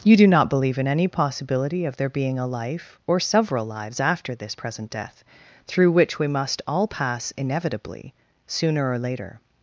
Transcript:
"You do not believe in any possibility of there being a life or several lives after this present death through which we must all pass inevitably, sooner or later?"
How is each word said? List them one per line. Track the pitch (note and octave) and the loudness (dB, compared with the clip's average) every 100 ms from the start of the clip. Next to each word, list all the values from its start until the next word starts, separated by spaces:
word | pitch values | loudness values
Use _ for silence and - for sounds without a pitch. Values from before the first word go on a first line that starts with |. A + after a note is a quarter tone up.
"You | G#3 A3 | 8 8
do | |
not | G3+ E3+ C3 | 8 8 4
believe | C#3 C3 B2+ | 2 0 0
in | C3+ | 0
any | D3 F#3 | 0 0
possibility | - C#3+ - C3 C3 C#3 F3 | 0 -2 -2 -4 -2 -2 -4
of | E3 - | -6 -4
there | C3+ | -4
being | C#3 C3+ C3 | -2 -2 -2
a | B2+ | -4
life | B2 A#2 E3 - _ | -6 -6 -8 -12 _
or | - F3 | -2 -2
several | - G#3 A3 B2+ | 2 0 2 -4
lives | A2 G#2+ G#2+ A#2+ | -4 -8 -10 -2
after | C#3 F3 - | -2 -2 -6
this | A#2+ G#2+ | -10 -10
present | - A#2+ A2+ G#2+ | -10 -10 -10 -10
death | A2 G2+ _ _ - - _ - | -10 -12 _ _ -20 -20 _ -6
through | - F3+ | 2 4
which | E3+ E3 - | 6 2 0
we | D3 | -2
must | C#3+ C3+ - - | -2 -4 -6 -4
all | D#3 G#3+ | -2 -2
pass | - C3 A#2+ - | -2 -4 -4 -8
inevitably, | - C3+ D3+ E3 G#2+ - - - _ _ _ _ | -6 -4 -4 -4 -6 -8 -14 -16 _ _ _ _
sooner | - D#3+ D3+ C3 | -2 0 0 0
or | B2 | -2
later?" | B2 B2+ F#2 A2+ _ _ | -4 -6 -10 -16 _ _